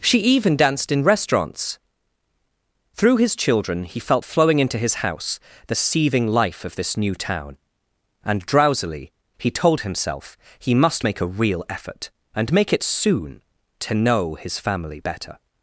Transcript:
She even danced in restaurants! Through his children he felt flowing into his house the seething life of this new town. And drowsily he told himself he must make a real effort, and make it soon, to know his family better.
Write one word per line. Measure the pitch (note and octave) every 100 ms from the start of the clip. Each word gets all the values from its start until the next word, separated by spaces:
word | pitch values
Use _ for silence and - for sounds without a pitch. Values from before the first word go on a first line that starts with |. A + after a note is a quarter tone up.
She | - A#3+
even | G#3+ C4 G3+ D3
danced | C#3+ C3+ -
in | C#3+
restaurants! | C#3+ G#3+ - A2 D#2 - - - _ _ _ _ _ _ _ _ _ _ _
Through | - G#3+ B3+
his | A#3
children | - - A2+ F#2+ F2
he | F2 A#2
felt | - -
flowing | - - D#3+ D3+
into | C3 A2+
his | A#2
house | - G2 D#2 - - - - -
the |
seething | A2+ - E3 D3+ B2+ A2+
life | A2+ G2+ -
of | F2+ -
this | F2+ -
new | G#2
town. | F#2 - F2 D2 C#2 _ _ _ _ _ _
And | G2+ G#2 -
drowsily | C#3+ D3 C3+ E2+ D#2 - _ _ _
he | B2
told | - E3+ D#3
himself | G2+ F2 - C#2+ - - - -
he | -
must | B2 D#3+ -
make | A2+ -
a | F2+
real | F#2+ A2+ E2+ -
effort, | - - - - _ _
and | G#2+ A2+
make | F3 G#3
it | F3+
soon, | - - G#3+ C#3+ D2 - _ _ _ _
to | -
know | G#2+ A#2 A2+ E2+
his | D#2 F#2 -
family | - F#2+ D#2+ D2+
better. | E2+ D#2+ - D2+ _ _